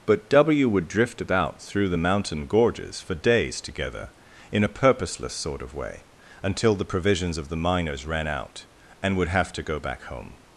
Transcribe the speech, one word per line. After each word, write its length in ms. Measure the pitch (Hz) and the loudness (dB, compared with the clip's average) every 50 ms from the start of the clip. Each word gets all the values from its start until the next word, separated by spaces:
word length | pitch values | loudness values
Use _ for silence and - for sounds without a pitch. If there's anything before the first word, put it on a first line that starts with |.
| _ | _
But 240 | - 104 101 - - | 2 2 2 2 4
W 360 | 139 143 151 160 151 143 135 | 6 6 6 6 4 4 4
would 200 | 120 101 95 82 | 4 4 2 0
drift 340 | 78 - 101 120 120 - - | 2 0 0 0 0 -2 -10
about 400 | 92 82 92 92 82 67 - - | -2 0 0 0 0 0 -4 -10
through 280 | - - - 101 101 95 | -18 -4 0 0 2 2
the 80 | 87 | 2
mountain 500 | 82 82 87 98 104 98 - - 76 71 | 2 2 2 2 0 0 -4 -6 -6 -6
gorges 560 | 69 - 107 120 107 - - 90 87 - - | 2 4 4 4 4 2 -2 -12 -12 -12 -14
for 140 | - - 92 | -8 -8 -8
days 440 | 78 - 120 117 110 82 64 - - | 0 4 4 4 4 2 0 -4 -10
together, 520 | - - 71 - 69 64 58 52 50 - - - - - - - - - | -12 -12 -8 -6 -8 -6 -6 -10 -12 -14 -16 -20 -20 -20 -20 -20 -14 -2
in 140 | - 104 | 2 2
a 60 | 104 101 | 2 2
purposeless 680 | - - 135 135 123 - - 85 - - 64 64 - | 0 4 4 4 4 4 -2 -6 -6 -8 -8 -8 -8
sort 280 | - - 80 69 67 | -8 -6 -8 -8 -8
of 120 | 67 64 73 | -10 -12 -10
way, 300 | 71 62 50 50 - - - - - - - - - | -10 -10 -10 -12 -16 -20 -20 -20 -20 -20 -20 -16 -6
until 340 | - 98 95 - - 113 104 | -4 -4 -2 2 4 2 4
the 80 | 92 92 | 2 -2
provisions 520 | - - 92 82 101 101 82 92 87 78 | -4 -4 0 2 2 2 2 0 -2 -2
of 120 | 82 73 73 | -4 -6 -6
the 80 | 85 | -4
miners 500 | 82 82 87 92 90 85 78 71 67 71 | -2 0 0 0 0 0 -2 -4 -6 -6
ran 220 | 78 80 80 78 78 | -4 -4 -2 -2 -2
out, 380 | 73 65 52 - - - - - - - - - - - | -4 -6 -8 -10 -16 -20 -20 -20 -20 -20 -20 -20 -12 -4
and 140 | - 98 98 | -2 0 2
would 120 | 92 90 85 | 2 0 2
have 240 | 90 92 85 - - | 2 0 0 0 -4
to 80 | - | -10
go 180 | 73 - 78 73 | -6 -6 -6 -4
back 240 | 65 67 62 - - | -4 -8 -8 -8 -12
home. 340 | - 69 58 50 - 58 - - - _ | -14 -14 -12 -14 -16 -18 -20 -20 -20 _